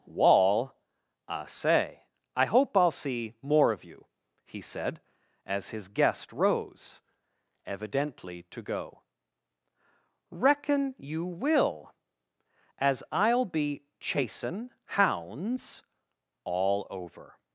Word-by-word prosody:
"Wall 105 +8 +5 0.5
I - - -5
say, - - +1 0.3
I 130 +1 +5
hope 245 - +3
I'll 180 -2 +7
see 120 -7 -5
more 150 -2 +5
of 105 - -6
you," - - -19 0.4
he - - -11
said, - - -5 0.4
as 100 0 -3
his 110 -4 -8
guest 100 - +1
rose, - - -1 0.6
evidently 105 -4 -4
to 85 - -12
go. - - -7 1.3
"Reckon 280 0 +2
you 160 +4 -5
will, 180 - 0 0.9
as 135 -2 +2
I'll 235 +6 +3
be 145 - -2
chasin' 180 - -3
hounds 195 - -1 0.6
all 95 +3 0
over. 90 -3 -12
140 Hz, 100 wpm, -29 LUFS, -, 1.3 s, I'll